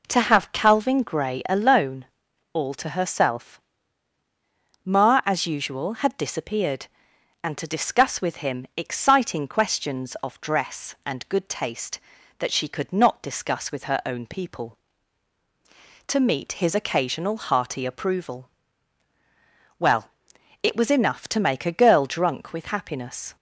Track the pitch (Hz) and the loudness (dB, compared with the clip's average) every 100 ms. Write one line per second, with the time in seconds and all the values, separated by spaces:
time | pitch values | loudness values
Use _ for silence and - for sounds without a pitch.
0 | - 247 220 214 - - 214 214 214 269 | 2 0 6 4 4 2 6 6 4 0
1 | 240 156 131 131 - 190 233 254 139 135 | 0 -2 -2 -2 -2 2 4 4 2 -6
2 | - _ _ _ _ 160 135 139 160 143 | -14 _ _ _ _ -4 -4 -6 -6 -4
3 | 185 - 151 117 - - _ _ _ _ | -4 2 2 2 -10 -20 _ _ _ _
4 | _ _ _ _ _ _ _ _ 185 190 | _ _ _ _ _ _ _ _ 0 4
5 | 214 262 - 185 175 147 139 131 170 226 | 6 4 2 -2 -2 -4 -6 -6 -6 -2
6 | 269 - 139 - - 214 170 135 - _ | -2 -2 -6 -6 -4 -2 -2 -2 -8 _
7 | _ _ _ _ 165 151 151 165 - - | _ _ _ _ -8 -6 -6 -6 0 2
8 | 262 - 180 - 139 127 131 - - - | 2 2 -4 -2 -6 -6 -8 -10 -8 -2
9 | - 269 233 160 143 - 220 - 151 131 | 4 4 4 -4 -2 -2 0 -2 -4 -6
10 | 127 - 131 - - 156 131 - - - | -8 -8 -10 -8 -2 -2 -2 -10 -16 -12
11 | 135 127 - 196 - - 131 117 - - | -10 -10 -4 -4 -4 -6 -6 -6 -12 -14
12 | _ _ _ _ - - 151 - 143 190 | _ _ _ _ -4 -4 -4 -6 -4 4
13 | 240 - 143 - - 131 - 143 - 135 | 2 2 -10 -8 -4 -4 -4 -8 -4 -4
14 | - 123 120 - 175 - 117 _ _ _ | -2 -8 -8 -8 -8 -10 -12 _ _ _
15 | _ _ _ _ _ _ _ - - - | _ _ _ _ _ _ _ -20 -20 -20
16 | - 277 247 143 - - 170 202 - 160 | -2 2 2 0 -4 -2 0 0 0 -2
17 | 127 - 180 220 - 131 120 - 127 - | -2 -4 -4 -6 0 0 0 -6 -6 -4
18 | 190 185 165 127 127 _ _ _ _ _ | -2 -2 -4 -12 -14 _ _ _ _ _
19 | _ _ _ _ _ _ _ _ 165 117 | _ _ _ _ _ _ _ _ 4 4
20 | - _ _ _ _ _ - - 233 277 | 0 _ _ _ _ _ -2 0 2 4
21 | 175 120 - 220 170 135 175 170 240 170 | 2 -2 -4 0 0 0 -4 6 6 8
22 | 135 160 175 139 - 165 - 208 - 135 | 4 0 -2 -2 -10 -10 -6 -8 -6 -8
23 | 123 - - - | -8 -12 -16 -16